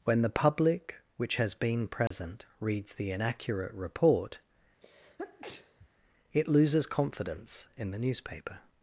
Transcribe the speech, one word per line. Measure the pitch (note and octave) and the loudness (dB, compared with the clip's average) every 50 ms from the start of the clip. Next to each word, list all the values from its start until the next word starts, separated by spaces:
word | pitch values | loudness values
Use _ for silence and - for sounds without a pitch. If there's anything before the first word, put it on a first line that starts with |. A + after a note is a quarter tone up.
| _ | _
When | - A#2 A#2 A#2 | 4 4 4 4
the | A2 | 2
public | - - - D3+ D3+ - D#3+ D#3+ E3+ F3 - - - - _ _ _ | 2 4 4 4 4 6 2 2 2 2 -6 -16 -18 -18 _ _ _
which | - B2 A2+ - | -6 -4 -4 0
has | - A#2 G2+ - | 0 0 0 0
been | _ - A#2 A#2 A#2 A2+ | _ -2 0 0 0 -2
present | - - - A#2+ A2 - - - E2+ G#2 - - _ _ _ | -4 -2 -2 -2 -2 -2 -6 -8 -10 -10 -14 -18 _ _ _
reads | G#2+ A2 G#2+ G#2 G2+ - - | -4 -2 -2 -2 -4 -8 -8
the | - G#2 G2 | -6 -4 -4
inaccurate | F#2 F#2+ A2 A#2 A2+ - - - G#2+ F#2+ F#2 - - | -2 -2 -2 -2 -4 -4 -6 -4 -4 -4 -4 -6 -8
report, | G2 F#2 F2 _ - E3 E3 B2+ F2 F#2+ - - - _ _ _ _ _ _ _ _ - - _ - - - _ - G4 - - _ - - - - - _ _ _ - _ _ _ _ _ _ _ _ _ - | -8 -10 -8 _ 4 6 6 6 6 0 -6 -14 -20 _ _ _ _ _ _ _ _ -20 -20 _ -20 -20 -20 _ -14 -14 -14 -14 _ -14 -14 -14 -16 -20 _ _ _ -20 _ _ _ _ _ _ _ _ _ -2
it | D3 D#3 - | 0 2 4
loses | D3 D3 D#3 D3+ C#3+ D#3+ C#3 | 6 6 6 6 4 2 2
confidence | - - - C#3+ D3 - - F#2+ E2+ D#2 D2+ - - - - - _ _ - | 2 0 0 0 0 -2 -6 -6 -6 -6 -8 -6 -8 -8 -8 -8 _ _ -6
in | A2 F#2+ | -6 -4
the | F#2+ G#2+ | -4 -2
newspaper. | A#2+ C3 B2 - - - - D#2 - - G2 - - _ _ _ | -2 -2 -2 -2 -8 -10 -14 -12 -12 -12 -14 -14 -20 _ _ _